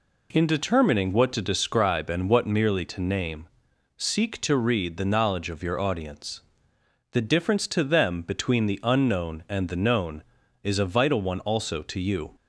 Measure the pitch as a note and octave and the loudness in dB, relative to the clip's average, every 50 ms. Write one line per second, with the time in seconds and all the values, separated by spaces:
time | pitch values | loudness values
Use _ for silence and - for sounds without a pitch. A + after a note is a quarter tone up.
0 | _ _ _ _ _ _ - D#3+ E3 D3+ D#3+ D3 - - A3+ C4 C4 F#3 B2 G2+ | _ _ _ _ _ _ 2 2 2 4 2 -2 0 2 4 4 4 4 4 2
1 | F#2+ F#2+ F#2 A2+ B2+ B2+ - A#2+ F#2 G2+ F#2 - - - - A#2 G#2 F#2+ F2 D#2+ | 2 2 4 4 2 2 2 -4 -2 -2 -2 -2 -2 0 2 2 2 2 2 0
2 | D#2 - E2+ F2+ F#2 F#2+ A#2 A#2+ - G#2+ G#2 A2 A2 G#2+ G2 F#2 E2+ - - - | -2 -2 -2 -2 2 4 4 4 4 2 0 2 2 2 0 0 -4 -6 -6 -4
3 | F2+ F#2 G2 G2 F2+ E2 D#2+ D#2 D#2+ _ _ _ _ _ _ _ _ _ _ _ | -2 0 0 -2 -2 -4 -6 -10 -12 _ _ _ _ _ _ _ _ _ _ _
4 | - - - G3+ A3+ A3+ - - - - D3 C3 A2+ A#2 B2 G#2+ F2+ F2 E2 F2+ | -6 -4 0 0 -2 -2 -4 -8 -2 0 0 2 2 2 2 2 0 -2 -4 -2
5 | G2 G2 G#2 A2 A2+ G#2 F#2+ F2+ E2 E2+ E2 D2 - E2+ F2+ - G2+ G2 F#2 E2+ | 0 0 2 2 2 2 0 -2 -4 -8 -8 -6 -4 -4 -2 0 0 -2 -2 -4
6 | D#2 D2+ D2 - - - - - _ _ _ _ _ _ _ _ _ _ _ _ | -6 -10 -12 -12 -12 -14 -14 -14 _ _ _ _ _ _ _ _ _ _ _ _
7 | _ _ - B2 A2 G#2+ D3 E3 - - G#3+ G3+ - - - F3 D3 C3+ D#3+ E3 | _ _ -2 -2 0 2 0 0 2 0 0 0 -2 -2 -2 -2 0 2 2 2
8 | B2+ F#2 F2 E2+ E2+ - F#2+ - - - B2 A#2 A2 G#2 G2 - - A#2 B2+ C3+ | 2 2 0 -4 -4 -4 -6 -4 0 0 2 2 2 0 -2 -2 0 2 2 4
9 | C3+ B2 G2+ F2+ E2+ E2 D#2+ D#2 - - G2+ G2 F#2 F2 F2+ F2 G2 A#2 B2 G#2+ | 4 2 2 0 -2 -4 -8 -10 -10 -6 -4 -4 -2 -2 -2 0 2 2 2 2
10 | F2+ D#2+ D#2 D#2 - _ _ _ _ _ _ _ - G#2 G2+ G2 G2+ F#2 F2+ A#2+ | 0 -4 -8 -12 -14 _ _ _ _ _ _ _ -4 -2 0 0 0 2 2 2
11 | C3 D3+ C#3+ A2 F#2+ F#2 F#2 F#2+ - G#2 A2 A2 - - - D2+ D2+ - - F#2+ | 2 4 2 0 0 -2 -4 -4 -2 -2 -2 -2 -2 -4 -6 -6 -6 -6 -6 -4
12 | F2+ G2+ G2+ E2+ D2 - - _ _ | -2 -2 -2 -2 -4 -8 -12 _ _